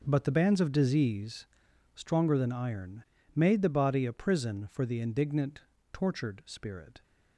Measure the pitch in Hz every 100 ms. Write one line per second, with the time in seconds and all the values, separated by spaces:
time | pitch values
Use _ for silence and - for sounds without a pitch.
0 | 139 139 - 143 185 196 165 147 135 147
1 | 127 101 107 - - _ _ _ _ -
2 | - 165 165 143 123 123 123 104 92 104
3 | - _ _ 143 170 220 190 143 135 135
4 | 123 - - 180 117 101 101 - 123 117
5 | 117 113 147 147 139 - _ _ _ -
6 | 190 - 117 101 - - 107 92 71 -
7 | _ _ _